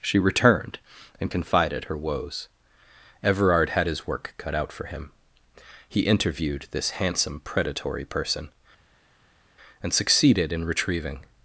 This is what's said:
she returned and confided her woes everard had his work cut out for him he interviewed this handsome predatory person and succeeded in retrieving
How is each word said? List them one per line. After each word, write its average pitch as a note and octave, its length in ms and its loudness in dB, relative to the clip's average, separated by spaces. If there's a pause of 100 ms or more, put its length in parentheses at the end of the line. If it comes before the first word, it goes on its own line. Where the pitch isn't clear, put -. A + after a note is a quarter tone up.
she - 180 2
returned F#2+ 600 4 (420)
and - 100 -4
confided E2+ 540 0
her D#2 140 -6
woes D2 500 -6 (760)
everard F#2+ 480 4
had E2+ 180 0
his D#2+ 200 -4
work - 320 -8
cut D2+ 160 -6
out D2+ 180 -2
for - 140 -8
him D2 240 -10 (800)
he - 120 0
interviewed E2 720 0
this - 200 -4
handsome F2 500 -2
predatory C#2 640 -4
person D2+ 460 -6 (1300)
and F2 100 -2
succeeded F#2+ 580 4
in E2 140 -2
retrieving D#2+ 580 -4 (220)